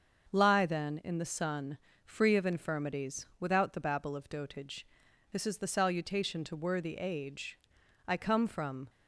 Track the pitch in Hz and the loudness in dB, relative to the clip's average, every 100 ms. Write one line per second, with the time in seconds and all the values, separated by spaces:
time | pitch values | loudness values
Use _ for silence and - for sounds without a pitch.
0 | _ _ - 196 202 202 180 156 147 151 | _ _ -2 6 6 6 4 0 -2 -4
1 | - 170 165 - 160 147 139 151 _ _ | -4 -4 -4 -2 -2 -2 -6 -10 _ _
2 | - - 220 208 185 170 - 151 147 143 | -20 4 6 6 4 0 -2 -2 -2 -4
3 | 135 - - _ 180 190 190 175 151 143 | -6 -8 -12 _ 2 2 2 0 -2 -2
4 | 147 143 - 151 143 - 139 - - _ | -2 -8 -6 -8 -6 -10 -10 -12 -14 _
5 | _ _ _ 202 220 185 190 - 190 175 | _ _ _ -4 -4 -4 -2 2 2 2
6 | 165 202 196 170 156 156 170 180 165 156 | -2 -2 -2 -4 -6 -4 -2 -2 -2 -4
7 | 185 160 139 139 - - _ _ _ _ | -4 -4 -6 -10 -12 -14 _ _ _ _
8 | - 180 - 220 226 - 143 131 135 _ | -4 -2 2 2 2 -2 -6 -6 -12 _